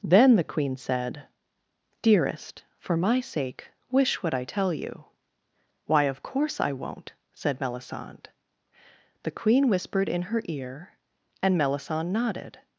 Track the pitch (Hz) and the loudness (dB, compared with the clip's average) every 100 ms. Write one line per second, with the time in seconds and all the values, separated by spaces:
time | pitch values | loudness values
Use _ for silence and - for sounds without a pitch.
0 | 156 185 262 220 - - 143 131 - 127 | 6 8 8 6 4 -2 -2 -4 -2 -2
1 | 123 143 - _ _ _ _ _ _ _ | -2 -8 -16 _ _ _ _ _ _ _
2 | 220 202 143 - - - _ _ - 165 | 4 4 4 -4 -12 -18 _ _ -2 0
3 | 185 254 - 156 131 - - _ _ 254 | 2 0 -2 -4 -4 -8 -20 _ _ 0
4 | 262 - 170 131 127 - 190 165 - - | 0 0 -2 -2 -4 -2 -2 -2 -6 -10
5 | - _ _ _ _ _ _ _ - 156 | -18 _ _ _ _ _ _ _ 0 2
6 | 143 131 - 262 302 - 147 131 131 - | 2 -2 -6 -2 -2 0 -2 -2 -8 -10
7 | - _ _ - 156 135 131 123 - 131 | -14 _ _ -6 -4 -2 -6 -6 -8 -10
8 | - - - _ _ _ _ _ - _ | -10 -16 -20 _ _ _ _ _ -20 _
9 | _ _ 160 - 214 254 277 185 - 190 | _ _ -8 -2 2 4 4 0 0 -2
10 | 196 175 180 226 - 147 127 135 180 _ | 0 -2 -2 -4 -4 -8 -8 -12 -16 _
11 | _ _ _ _ 190 180 139 143 - 160 | _ _ _ _ 0 4 2 0 -2 -4
12 | 170 208 240 - - - _ | -2 -2 -2 -4 -10 -16 _